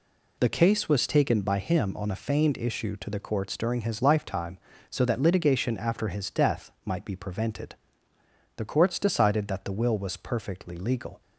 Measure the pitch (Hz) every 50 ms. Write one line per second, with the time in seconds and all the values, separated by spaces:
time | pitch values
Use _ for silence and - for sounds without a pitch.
0 | _ _ _ _ _ _ _ _ 123 117 - - 170 190 208 202 - - 151 -
1 | - - - 147 139 - 120 107 95 98 98 101 - - 170 160 110 95 - 104
2 | 104 104 95 - - - 143 147 156 156 135 - 113 120 - - - 101 95 -
3 | - 107 104 101 - - 107 98 98 - - - 127 117 123 123 95 117 110 -
4 | 123 139 156 147 - - - 90 85 87 92 - _ - - - - _ - -
5 | 127 117 113 110 135 170 175 180 165 151 135 123 - 123 113 - 107 117 117 -
6 | 113 98 85 101 95 - _ - 151 113 90 - - - _ _ _ 104 92 92
7 | - - 95 - - 98 90 107 113 113 107 - - - - _ _ _ _ _
8 | _ _ _ _ _ _ _ _ _ _ _ - 113 - - 147 175 185 - -
9 | - 170 - - 113 104 101 107 101 104 98 92 _ - 95 101 117 120 113 98
10 | 98 92 - - - - 123 113 - - 117 - - - 87 85 92 117 131 123
11 | - - - - _ _ _